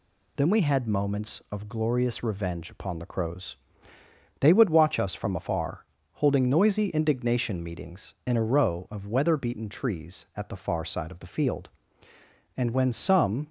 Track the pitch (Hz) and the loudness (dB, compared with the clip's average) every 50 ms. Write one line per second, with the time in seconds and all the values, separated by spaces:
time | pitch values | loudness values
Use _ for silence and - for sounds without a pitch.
0 | _ _ _ _ _ _ _ - 143 165 208 226 170 147 143 135 123 113 104 98 | _ _ _ _ _ _ _ 0 2 2 4 2 2 2 2 0 0 0 0 0
1 | 101 101 101 101 107 - - - - _ - 98 104 104 117 110 110 113 123 123 | 0 0 -2 -2 -4 -6 -8 -10 -8 _ -8 -8 -6 -6 -4 -2 0 0 2 2
2 | 123 123 117 - - 113 101 101 104 90 87 85 82 - - _ - 98 87 82 | 0 0 -2 -2 -2 -4 -2 -2 -2 -2 -2 -4 -6 -10 -12 _ -6 -6 -4 -6
3 | 82 - - 95 87 85 87 92 - - - _ _ _ _ _ _ - - - | -8 -6 -2 -2 -2 -2 -4 -8 -12 -14 -14 _ _ _ _ _ _ -20 -20 -20
4 | - - - _ _ _ _ _ - 151 185 214 226 185 156 160 156 147 - - | -20 -20 -20 _ _ _ _ _ 4 6 8 8 6 6 6 4 4 4 2 -2
5 | 110 - - - - 104 92 90 - - 104 90 80 80 - - _ _ _ _ | -2 -2 -4 -4 -2 -2 -2 -2 -2 -2 -2 -2 -2 -4 -6 -10 _ _ _ _
6 | _ _ _ - - 147 139 135 127 123 135 165 202 220 196 214 214 190 - 156 | _ _ _ 2 2 4 4 4 2 4 4 4 4 4 2 2 -2 0 0 0
7 | 156 156 139 123 123 120 120 123 - - 98 85 85 85 85 82 80 80 85 - | 2 2 0 2 2 0 0 0 0 -2 -4 -4 -4 -6 -6 -8 -8 -10 -10 -10
8 | - - - _ _ - 120 117 113 110 127 147 127 92 85 87 92 - - 101 | -12 -12 -14 _ _ 0 0 0 2 2 2 2 2 2 0 -4 -8 -8 -10 -10
9 | 95 101 110 127 151 170 160 143 - 120 120 104 110 104 - - - 127 95 80 | -6 -2 0 0 2 2 0 0 -2 -6 -4 -4 -8 -8 -8 -4 -4 -4 -2 -4
10 | 78 85 - - - _ _ 104 101 _ 95 92 - - 87 82 80 - - 90 | -8 -10 -12 -12 -14 _ _ -10 -8 _ -10 -8 -4 -2 -2 -2 -2 -4 -4 -4
11 | 80 82 85 87 - - - - 151 123 85 - 85 - _ _ _ _ _ _ | -6 -6 -10 -12 -14 -8 -4 -2 0 0 -2 -4 -8 -14 _ _ _ _ _ _
12 | - - - - - _ _ _ _ _ _ - 123 117 113 131 131 131 120 - | -20 -20 -20 -20 -20 _ _ _ _ _ _ -2 -2 0 2 2 2 2 0 0
13 | - - 190 180 123 95 104 131 151 - | 2 2 4 4 4 2 0 -2 -4 -6